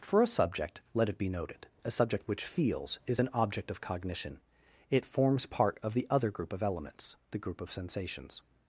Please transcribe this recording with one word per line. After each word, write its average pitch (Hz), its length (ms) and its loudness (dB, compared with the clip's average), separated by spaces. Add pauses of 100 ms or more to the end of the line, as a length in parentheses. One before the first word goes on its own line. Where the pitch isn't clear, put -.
For 202 200 4
a 240 60 6
subject, - 540 0 (120)
let 113 160 4
it 98 80 -4
be 95 120 0
noted, 87 380 -6 (180)
a 117 60 0
subject 110 360 0
which - 180 -4
feels, 82 600 -2
is 120 140 4
an 131 160 4
object 107 360 0
of 98 100 -6
cognition 87 600 -6 (500)
it 131 140 4
forms 135 420 2
part - 360 2
of 110 140 -2
the 123 180 0
other 123 200 2
group 87 220 -6
of 95 80 -6
elements, 87 540 -4 (160)
the 107 80 -6
group 92 220 -8
of 87 100 -8
sensations. 90 720 -6 (260)